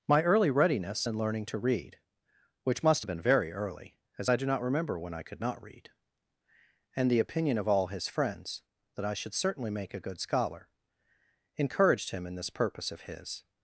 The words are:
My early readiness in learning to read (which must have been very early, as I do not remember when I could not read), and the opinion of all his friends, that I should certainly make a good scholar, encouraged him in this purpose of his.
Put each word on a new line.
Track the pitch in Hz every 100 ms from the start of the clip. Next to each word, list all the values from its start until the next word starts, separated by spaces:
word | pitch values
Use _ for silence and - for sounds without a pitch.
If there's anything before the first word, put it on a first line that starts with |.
| -
My | 147
early | 170 214 180
readiness | 131 170 120 90 -
in | 117 107
learning | 110 110 104
to | 107
read | 120 107 - - _ _ _ _ _ _
(which | - 120
must | 156 156
have | -
been | 85
very | 104 131 82
early, | 95 104 78 78 _ _ -
as | 101
I | 123
do |
not | 135 135
remember | 123 143 165 87
when | 87
I | 82
could | - 82
not | 117 -
read), | 104 - - _ _ _ _ _ _ _ _ _ _ -
and | 127
the | 120
opinion | 104 165 160 113
of | 101
all | 98 92
his | 98 -
friends, | - 127 90 90 - _ _ _ -
that |
I | 101
should | 107 107
certainly | - 190 190 113
make | 104 98
a | 98
good | 101 92
scholar, | - 135 98 85 - _ _ _ _ _ _ _ _
encouraged | - 143 - 190 117 -
him | 95 90
in |
this | 90 -
purpose | - 110 - -
of | -
his. | - 80 85 - _ _